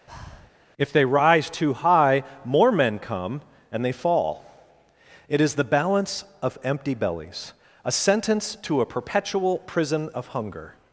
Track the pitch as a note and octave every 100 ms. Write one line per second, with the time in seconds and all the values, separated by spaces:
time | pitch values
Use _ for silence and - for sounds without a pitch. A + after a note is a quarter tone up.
0 | - - - - - _ _ - C#3 D#3
1 | C3 C#3 D3+ E3 - - D3+ A#2+ E3+ F3
2 | C#3+ C3+ C3+ - B2 C#3+ A#3+ F#3+ B2 G#2
3 | - G2 F2+ C#3+ - _ _ A2+ B2 B2+
4 | E3+ E3+ D#2+ - - - _ _ _ _
5 | _ - _ D3 D3+ C#3 C#3+ C#3+ F3 G3+
6 | G3 - - _ B2+ - C3 C#3+ C#3+ A#2+
7 | G#2 E2+ D#2+ - - - _ _ - -
8 | - G#3 A3 G#3+ - - - C#3+ A2+ B2+
9 | - G3+ - G3 F#3 F3+ - F3 D3+ D#3
10 | D#3 B2+ - C3 G#2+ E2 D#2+ - _